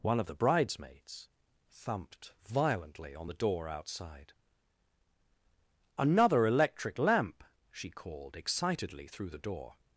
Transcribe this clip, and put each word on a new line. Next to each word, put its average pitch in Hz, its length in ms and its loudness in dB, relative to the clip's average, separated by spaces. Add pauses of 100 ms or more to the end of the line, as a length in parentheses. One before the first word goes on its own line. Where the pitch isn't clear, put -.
One 117 180 4
of 104 60 0
the 82 80 -10
bridesmaids 117 960 0 (400)
thumped - 640 -8 (100)
violently 92 680 0
on 80 140 -8
the 80 80 -6
door 85 340 0
outside. 76 640 -10 (1700)
"Another 151 480 6
electric 120 520 2
lamp," 175 460 0 (260)
she - 200 -12
called 71 480 -12
excitedly 80 680 -4
through 92 240 -10
the 78 80 -12
door. 76 400 -10 (200)